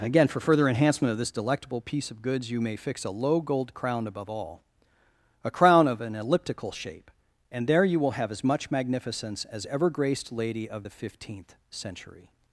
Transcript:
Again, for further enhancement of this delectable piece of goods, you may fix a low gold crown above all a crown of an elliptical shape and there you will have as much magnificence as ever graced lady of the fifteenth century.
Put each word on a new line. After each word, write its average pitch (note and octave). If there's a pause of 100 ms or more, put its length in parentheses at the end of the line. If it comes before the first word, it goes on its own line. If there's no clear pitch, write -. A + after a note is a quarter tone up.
Again, C3
for -
further D3+
enhancement C3+
of A2
this A#2
delectable B2
piece C#3+
of A2
goods, B2+
you A#2+
may A2+
fix -
a G2+
low C3+
gold C#3
crown A#2+
above G2+
all F#2+ (800)
a -
crown E3+
of A#2
an A2+
elliptical A2+
shape - (420)
and A#2+
there D#3
you F3
will C#3
have A2+
as G#2
much C3+
magnificence B2
as G#2+
ever D3
graced C#3
lady A2+
of G#2
the G2
fifteenth - (160)
century. F2 (220)